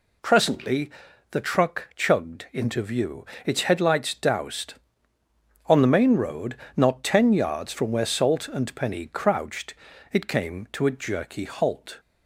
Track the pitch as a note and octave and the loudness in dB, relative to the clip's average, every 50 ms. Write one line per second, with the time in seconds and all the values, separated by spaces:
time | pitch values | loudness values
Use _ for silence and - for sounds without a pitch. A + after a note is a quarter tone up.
0 | _ _ _ _ - - A#3 A3 - - A2 - - - B2+ C#3+ D3 - - - | _ _ _ _ 2 4 4 4 4 2 -4 -6 -4 -4 -4 -4 -4 -8 -12 -20
1 | - - - _ _ _ - C#3+ - - - - F3 E3+ _ - - - _ - | -20 -20 -20 _ _ _ -6 -6 -4 0 0 2 0 0 _ -12 -12 -12 _ -6
2 | - - D#3 G2+ E2 E2 E2 F2 - - - - B2 A#2 - A#2+ G#2 G#2 A#2 B2 | 2 2 2 2 2 -8 -14 -16 -18 -10 -6 -4 -4 -2 -2 -4 -6 -4 -2 -2
3 | G#2 E2+ C#2+ D#2+ - - - - - - C#3 - - - F3+ E3 F3 E3 D#3+ D3+ | -2 -2 -4 -12 -16 -18 -20 -8 -4 -4 -2 -2 2 2 2 4 4 2 2 2
4 | - - - _ - D3+ A#2+ F2 D2 C#2 - - - - - _ _ _ _ _ | -2 -6 -8 _ 0 0 0 0 -4 -8 -10 -12 -12 -12 -14 _ _ _ _ _
5 | _ _ _ _ _ _ _ _ _ _ _ _ _ - D#3+ D3+ C3 B2+ C#3+ F#3+ | _ _ _ _ _ _ _ _ _ _ _ _ _ 4 6 6 6 6 6 6
6 | B3 C4+ A#3+ D#3 G#2 D#2 D2 D#2 F#2 A#2 - - - - - - C3+ B2+ B2+ - | 6 4 4 2 2 -2 -4 -6 -8 -8 -8 -10 -18 -8 0 4 4 4 2 0
7 | - - - G3+ A#3 A#3+ G#3+ E3 A#2 D#2 D2+ D#2 F#2 - - - B2+ A2 A#2 A2+ | -4 2 4 4 4 6 4 4 2 0 -2 -6 -8 -10 -4 -4 -2 0 0 0
8 | A2+ - - - C3+ C3 D#3+ - - - C#4 D3 B2+ - - - C#3 A#2 F2+ E2+ | 0 -2 0 0 2 2 2 0 -2 -8 -4 -4 -4 -4 -4 -6 -6 -6 -6 -8
9 | E2 E2 - - - G#2 G2 D#2 D#2 D#2 - - - - - _ - - - - | -10 -10 -10 -2 0 0 0 0 -6 -8 -12 -12 -14 -14 -18 _ -20 -20 -20 -20
10 | - _ - G3 - - - A#2+ F2 E2 F2 F#2 G#2+ - - - C#3 C#3 C3 C3 | -16 _ -2 -2 -2 0 -2 -2 -2 -2 -8 -10 -12 -12 -4 0 0 0 0 -2
11 | - - G#2 E2+ E2 _ - - F#2+ - - - E3+ C3 E2 - _ - - - | -6 -6 -4 -6 -6 _ -8 -10 -10 -10 -4 -2 -2 -2 -2 -6 _ -20 -20 -20
12 | _ _ _ _ _ | _ _ _ _ _